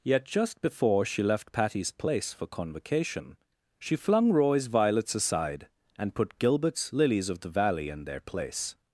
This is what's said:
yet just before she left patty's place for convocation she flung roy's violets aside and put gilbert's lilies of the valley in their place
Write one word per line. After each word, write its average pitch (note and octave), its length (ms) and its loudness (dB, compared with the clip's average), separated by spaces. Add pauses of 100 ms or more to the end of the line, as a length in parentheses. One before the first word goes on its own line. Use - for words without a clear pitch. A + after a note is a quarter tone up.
yet C3 220 2
just - 360 -2
before G#2 440 2
she - 160 -4
left G#2 300 0
patty's G#2+ 400 -2
place - 420 -4
for - 140 -8
convocation D#2+ 880 -6 (400)
she - 180 -2
flung A3 360 4
roy's C#3+ 360 4
violets A2 480 2
aside D#2 520 -2 (300)
and G#2 160 -4
put - 240 -2
gilbert's D3 560 0
lilies A#2 360 2
of F2 100 -6
the F2+ 100 -10
valley E2+ 400 0
in D2 160 -8
their C#2 160 -8
place - 560 -8 (180)